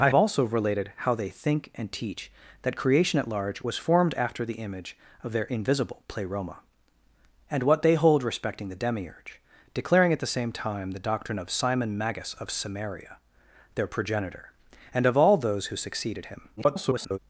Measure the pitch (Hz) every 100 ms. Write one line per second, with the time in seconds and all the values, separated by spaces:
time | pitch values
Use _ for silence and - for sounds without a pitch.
0 | 139 139 208 - 117 113 104 101 95 -
1 | - 113 98 - 151 151 - - 110 -
2 | 110 - - - - - 127 120 131 139
3 | 180 143 117 107 98 - 120 - - 170
4 | 175 135 120 - 117 107 107 95 87 -
5 | - - 117 110 104 110 104 139 113 -
6 | - - 95 101 87 78 _ _ _ _
7 | _ _ _ _ _ 143 123 151 160 165
8 | 160 151 123 - 110 - 98 92 120 113
9 | 87 - - - _ _ _ - - 180
10 | 180 151 131 131 117 - 110 101 95 95
11 | 110 107 - 104 90 - 127 127 113 104
12 | 110 110 - - 104 - 104 98 104 90
13 | - - _ _ _ - _ - 101 -
14 | 101 107 92 - - _ _ - - 127
15 | 127 127 165 196 117 101 - 101 98 -
16 | 117 101 - 95 - - 131 185 - 123
17 | - 98